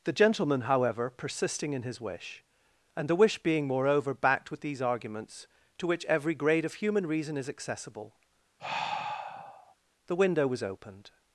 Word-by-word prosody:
The 170 - -1
gentleman 200 - +4
however 120 -1 +1
persisting 155 +4 -3
in 130 -3 -5
his 125 -3 -8
wish - - -9 0.5
and 160 - -3
the 165 - +3
wish 220 +2 +6
being 155 -4 +1
moreover 135 +1 +2
backed 135 0 +3
with 155 -1 -10
these 145 -3 -6
arguments 120 -3 -4 0.3
to 185 - -5
which 175 -1 0
every 160 +1 +2
grade 160 +1 +3
of 160 - -5
human 210 -2 0
reason 155 -1 -2
is 135 - -5
accessible, - - -9 1.9
the 175 - -1
window 175 -8 +4
was 125 -2 -4
opened. 100 +1 -10
145 Hz, 155 wpm, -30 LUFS, 125-165 Hz, 1.9 s, wish